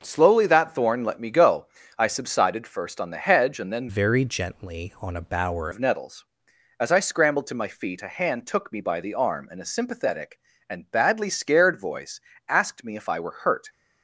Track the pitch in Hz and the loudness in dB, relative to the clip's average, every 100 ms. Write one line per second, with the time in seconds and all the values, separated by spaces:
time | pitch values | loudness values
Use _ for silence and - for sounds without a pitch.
0 | - - 170 226 202 160 160 - 117 120 | -10 6 6 8 6 4 4 0 0 0
1 | 110 - 113 139 156 78 - _ - - | -4 -4 0 6 6 6 -6 _ -20 -2
2 | 110 - 123 - 92 101 113 - 85 - | 0 0 -4 2 2 2 -8 -10 -8 -8
3 | 90 85 - 170 131 - 95 117 127 101 | -8 -6 2 4 4 -2 -8 -6 -4 0
4 | 101 123 127 - 87 - 92 85 87 - | 2 2 0 -4 -6 -8 -12 -10 -12 -10
5 | 95 87 85 87 90 85 80 95 131 82 | -8 -8 -6 -2 -2 -2 -6 -2 -2 -2
6 | 65 - _ _ _ _ _ _ 120 180 | -6 -18 _ _ _ _ _ _ 2 2
7 | 190 - 151 143 131 127 104 - 101 90 | 2 2 2 2 -4 -6 -6 -6 -8 -8
8 | 98 - 180 120 - 202 - 107 98 85 | -12 -4 -4 -4 -4 -4 -4 -6 -4 -4
9 | 92 113 120 76 69 90 87 - 247 233 | -4 -2 -2 -2 -10 -14 -8 -6 -6 -4
10 | 113 78 76 - _ _ _ 90 - 113 | -4 -4 -12 -18 _ _ _ -14 -4 0
11 | 143 220 208 - - 151 185 156 92 69 | 0 0 -4 -6 2 4 4 2 -8 -8
12 | 69 - _ - - 165 202 - 113 107 | -12 -18 _ -20 -2 -2 -2 -10 -12 -8
13 | - 82 82 - 180 - - _ _ _ | -4 -4 -6 -4 -2 -2 -6 _ _ _